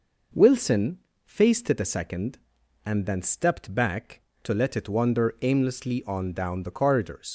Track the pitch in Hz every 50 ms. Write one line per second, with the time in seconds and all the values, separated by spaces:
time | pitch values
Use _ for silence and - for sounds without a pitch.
0 | _ _ _ _ _ _ - - 185 247 277 233 - - 120 101 101 139 180 -
1 | _ _ _ _ _ _ - - 208 233 226 - - - 139 - 98 - - 101
2 | 82 - 90 87 98 127 - _ _ _ _ _ _ _ _ _ _ 107 107 104
3 | 95 101 98 92 - - - _ - 175 - - - - 95 120 120 104 87 107
4 | - _ - _ _ _ _ _ _ - 107 104 127 135 - 107 - - 101 113
5 | 120 120 117 117 117 113 - _ - 127 135 139 131 131 123 - - 123 123 127
6 | - - 98 95 92 92 87 95 92 90 90 92 90 90 - - 139 139 139 123
7 | 98 - - - - -